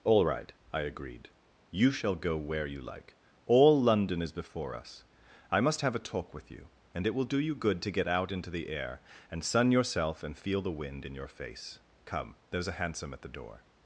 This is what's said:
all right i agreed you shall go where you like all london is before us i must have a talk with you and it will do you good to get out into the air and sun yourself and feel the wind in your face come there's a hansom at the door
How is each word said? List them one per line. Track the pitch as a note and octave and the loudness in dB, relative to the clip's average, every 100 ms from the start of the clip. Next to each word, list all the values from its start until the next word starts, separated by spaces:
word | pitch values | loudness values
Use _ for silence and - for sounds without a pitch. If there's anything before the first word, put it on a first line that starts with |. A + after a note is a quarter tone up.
all | A2 G#2+ | 6 6
right | E2 B1 G#1 - - | 6 0 -8 -20 -8
i | D#2 | -4
agreed | D2 D2 C2+ A#1+ - _ _ _ _ | -4 -6 -12 -12 -20 _ _ _ _
you | F2 B2+ | 2 2
shall | C3+ G#2+ | 2 -2
go | F2 F2 | -2 -2
where | D#2+ D2+ D#2 | -2 -2 -4
you | D2 C#2 | -4 -6
like | B1 - - _ _ _ | -10 -14 -18 _ _ _
all | - B2 D3 D3 | 4 8 10 8
london | A#2+ G#2+ F#2+ F2 | 6 6 4 0
is | E2 | -2
before | E2+ - E2+ C#2 | -6 -10 -8 -6
us | A#1 - - _ _ - - _ | -8 -12 -20 _ _ -20 -20 _
i | F#2+ | 2
must | C3 D#3 | 2 2
have | C#3 | -2
a | A2+ - | -2 -4
talk | G2 E2 | -6 -6
with | D2+ - | -14 -14
you | B1+ - _ _ | -18 -18 _ _
and | F2 | -2
it | G#2 | 0
will | A2+ | 0
do | C3 C#3 | 0 0
you | D#3 | -2
good | C#3 A2 F2+ | 0 0 0
to | G#2+ | -2
get | F#2+ F2 | -2 0
out | F2+ F#2 | 0 0
into | F#2+ E2+ | -6 -4
the | E2+ - | -6 -6
air | D2+ B1+ B1+ - - - | -6 -6 -10 -16 -20 -10
and | E2 | -8
sun | - A#2 B2 | 0 2 4
yourself | B2 A#2+ F2 D#2+ D#2+ | 4 2 0 -2 -2
and | D2+ | -10
feel | D2+ G2 G2 | -8 -4 -2
the | F#2+ | -2
wind | D2+ C#2 C#2 | -6 -8 -8
in | C#2 | -10
your | C2+ C#2 | -10 -12
face | - B1+ A1 - - _ _ | -10 -12 -12 -16 -18 _ _
come | - E2+ A#1 - _ | -8 -6 -6 -14 _
there's | F2+ F2+ | -6 -4
a | E2+ | -4
hansom | F2 - D2+ | -6 -6 -10
at | C2 | -12
the | D2+ | -14
door | C2 A1 A1 _ _ | -14 -14 -16 _ _